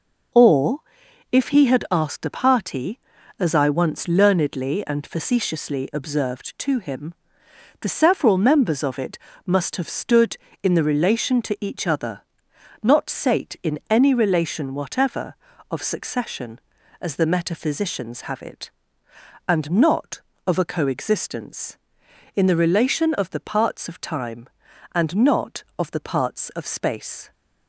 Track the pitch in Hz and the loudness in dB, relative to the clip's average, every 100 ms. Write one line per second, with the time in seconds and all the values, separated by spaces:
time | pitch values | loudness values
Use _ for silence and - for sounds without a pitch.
0 | _ _ _ 240 240 143 147 285 _ _ | _ _ _ 6 8 6 2 -2 _ _
1 | _ _ _ 254 - 285 254 247 - 170 | _ _ _ 0 4 4 6 4 2 0
2 | 151 - 151 - 262 247 - 135 139 247 | 0 -4 -8 0 2 2 0 -6 -6 -8
3 | _ _ - _ 170 156 147 147 170 - | _ _ -20 _ 2 4 4 2 0 -2
4 | - 170 202 185 147 131 131 175 - 147 | -2 4 4 4 0 -2 -4 -4 -4 -6
5 | - 165 - 240 - 156 - 139 131 147 | -4 -8 -2 -2 -2 -8 -6 -6 -4 -6
6 | 143 143 131 123 - - - 262 151 135 | -4 -2 -2 -4 -12 -8 -2 -2 -2 -8
7 | 147 - _ _ _ - - _ - - | -10 -14 _ _ _ -20 -20 _ -8 2
8 | 320 381 247 185 214 302 190 143 139 - | 2 4 4 4 4 4 2 0 -2 -4
9 | - - - - - 180 - - 165 - | -8 -10 -20 -14 0 0 0 -8 -8 -8
10 | - 233 233 - _ _ 185 175 151 147 | 2 4 4 -2 _ _ 0 2 2 2
11 | 175 226 - 247 - - 202 - 180 151 | 2 0 0 -2 0 -6 -6 -6 -2 -2
12 | 117 101 _ _ _ _ - - 214 285 | -4 -10 _ _ _ _ -20 -4 4 4
13 | - - 269 185 - - 160 147 _ 226 | 2 -4 0 0 -2 -6 -4 -4 _ 4
14 | 277 247 208 180 170 - 135 135 139 - | 4 4 2 2 0 -6 -6 -6 -6 -2
15 | 269 127 127 - _ - - 151 - - | -2 -2 -10 -14 _ -20 -8 -8 -6 -8
16 | - 247 233 - 117 113 _ _ _ _ | -6 -6 -6 -10 -12 -12 _ _ _ _
17 | 165 143 160 175 170 170 156 143 196 - | -10 -2 0 0 -4 -6 -4 -4 -6 -6
18 | 117 120 - 135 - - - _ _ _ | -10 -10 -10 -10 -10 -14 -18 _ _ _
19 | _ - - - - 160 143 185 311 170 | _ -20 -20 -10 -2 -2 0 2 4 2
20 | - - _ _ - 170 175 - 139 131 | -4 -20 _ _ -2 -2 -2 -2 -2 -2
21 | - 214 - 117 104 - - - _ _ | -2 -4 -2 -10 -10 -14 -16 -18 _ _
22 | _ - _ - 185 165 165 190 262 - | _ -20 _ 0 2 4 2 2 0 0
23 | 320 311 185 - - 208 226 - - 165 | 0 0 -4 -6 -4 0 0 -4 -14 -12
24 | - 151 120 117 117 _ _ - - 175 | -8 -6 -6 -10 -16 _ _ -20 -6 -2
25 | 160 180 262 175 - - _ - 170 147 | 0 2 2 2 -2 -12 _ -6 -6 -6
26 | - 160 123 - - - - - 160 110 | -4 -2 -2 -4 -10 -10 -10 -6 -6 -6
27 | - - - _ _ _ | -12 -16 -20 _ _ _